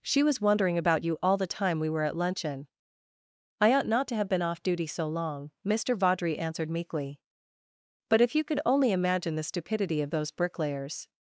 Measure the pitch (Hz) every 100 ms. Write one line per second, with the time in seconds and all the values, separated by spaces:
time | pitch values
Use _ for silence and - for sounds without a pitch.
0 | - 277 294 - 208 208 185 170 170 165
1 | 165 160 185 190 185 - 190 160 156 156
2 | 151 165 175 185 156 135 143 _ _ _
3 | _ _ _ _ _ _ 214 269 208 226
4 | 269 220 196 180 170 170 190 175 160 -
5 | 156 160 165 143 147 _ 196 220 - 220
6 | 185 180 170 151 165 160 156 165 170 156
7 | 139 143 _ _ _ _ _ _ _ _
8 | _ 220 233 302 302 311 - 277 262 185
9 | 180 185 175 156 156 175 - 220 185 151
10 | 147 160 151 - 175 - 151 139 139 -
11 | - _